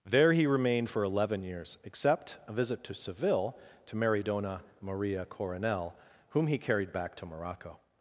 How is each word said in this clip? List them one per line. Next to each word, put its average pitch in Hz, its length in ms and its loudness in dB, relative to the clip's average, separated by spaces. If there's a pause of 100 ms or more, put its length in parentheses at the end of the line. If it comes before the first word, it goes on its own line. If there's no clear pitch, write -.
There 143 280 6
he 165 140 6
remained 123 420 4
for 110 160 0
eleven 101 400 0
years, 90 400 -10
except - 540 -2 (100)
a 110 60 -12
visit 117 320 -2
to - 80 -10
Seville 107 640 -2 (280)
to - 100 -12
marry 110 280 2
Dona 101 400 -2 (200)
Maria 98 440 -2
Coronel, 92 720 -4 (360)
whom 156 160 2
he 151 120 0
carried 101 340 0
back 87 240 -4
to - 80 -12
Morocco. 85 540 -10 (220)